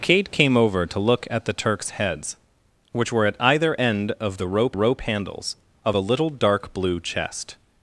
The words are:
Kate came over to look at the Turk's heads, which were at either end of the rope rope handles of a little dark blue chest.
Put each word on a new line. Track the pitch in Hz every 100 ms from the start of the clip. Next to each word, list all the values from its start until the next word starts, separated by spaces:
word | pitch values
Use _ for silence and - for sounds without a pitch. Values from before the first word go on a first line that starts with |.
Kate | - 180 202
came | - 143 123
over | 113 92 85
to | 101
look | 107 120 -
at | 117
the | -
Turk's | 98 113 101 -
heads, | - 101 76 - - _ _ _ _ _
which | 120 117
were | 117 104
at | 98
either | 123 151 160
end | - 123 104 104
of | - 104 92
the | 90
rope | 101 123
rope | 95 110 131
handles | - 104 90 - - - _ _
of | 113
a | 101
little | 95 127 160
dark | 135 104 101 -
blue | 98 92 87
chest. | - - 80 - - - _ _